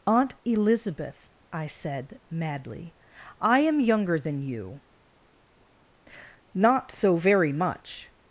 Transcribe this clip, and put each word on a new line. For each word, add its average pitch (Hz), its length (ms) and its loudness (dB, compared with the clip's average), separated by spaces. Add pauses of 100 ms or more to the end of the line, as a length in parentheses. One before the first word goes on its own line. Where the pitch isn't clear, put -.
"Aunt 254 280 2 (100)
Elizabeth," 214 840 -2 (240)
I 156 140 -6
said, 143 520 -8 (100)
madly, 156 680 -8 (440)
"I 240 200 4
am 302 200 2
younger 214 400 2
than 143 220 -4
you" 117 400 -8 (1700)
"Not 240 380 2
so 185 240 2
very 170 380 2
much!" - 580 -6 (200)